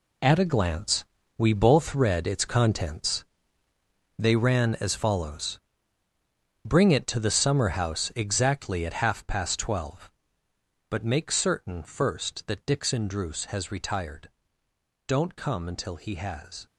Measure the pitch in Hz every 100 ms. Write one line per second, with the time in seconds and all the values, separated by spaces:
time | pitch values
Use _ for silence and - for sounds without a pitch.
0 | _ _ 131 160 185 98 90 80 104 -
1 | - _ _ - 113 104 113 156 - 143
2 | 117 87 85 98 - 120 117 104 82 76
3 | - - - _ _ _ _ _ _ _
4 | _ - 113 113 123 127 117 - 104 -
5 | 110 95 80 78 - - _ _ _ _
6 | _ _ _ _ _ _ 107 147 202 131
7 | - 123 107 - 139 143 107 85 82 80
8 | - - 104 104 127 139 - 92 82 -
9 | 113 104 - 101 87 - - 98 76 -
10 | - _ _ _ _ _ _ _ _ 107
11 | 113 135 - - 190 170 - 87 - -
12 | 135 - - - - 104 - 143 - 123
13 | 104 101 85 78 - 101 87 95 - 101
14 | 80 76 - _ _ _ _ _ _ _
15 | - 135 175 - 151 104 87 87 - 85
16 | - 87 98 78 - - -